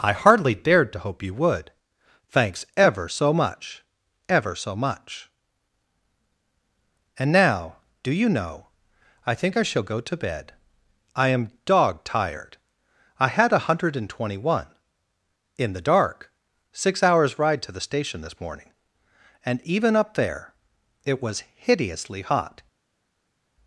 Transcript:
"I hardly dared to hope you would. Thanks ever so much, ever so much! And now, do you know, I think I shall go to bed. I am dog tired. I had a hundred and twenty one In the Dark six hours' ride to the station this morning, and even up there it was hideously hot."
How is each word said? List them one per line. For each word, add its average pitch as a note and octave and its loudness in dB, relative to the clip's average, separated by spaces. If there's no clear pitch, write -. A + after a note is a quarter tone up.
"I G#2 2
hardly F#3 6
dared D3+ 4
to G#2 -8
hope F#2+ -8
you F#2+ -8
would. B2+ -2
Thanks G#2+ 0
ever G#2+ 4
so D3 0
much, - -4
ever G#2 0
so G2 -8
much! - -6
And C3+ 0
now, B2+ 2
do B2+ -2
you G3+ 2
know, F#2 -2
I A#2 0
think F#3+ -2
I A3+ 2
shall - -2
go G#2+ -4
to - -8
bed. E2+ -8
I C3 2
am B2 0
dog C#3 2
tired. F2 -4
I C3 2
had A#3 2
a F#3 2
hundred E3 -2
and G#2+ -6
twenty G2+ -6
one A#2+ -2
In A2 -2
the F2+ -8
Dark D#3 0
six - -2
hours' E3+ 4
ride D3+ 0
to - -14
the D#2+ -10
station C#3+ -6
this D#2 -16
morning, D#2 -12
and B2 -4
even A3 0
up G#3+ 0
there F2 -4
it C3+ -2
was A2 -6
hideously G2+ -4
hot." G#2 -4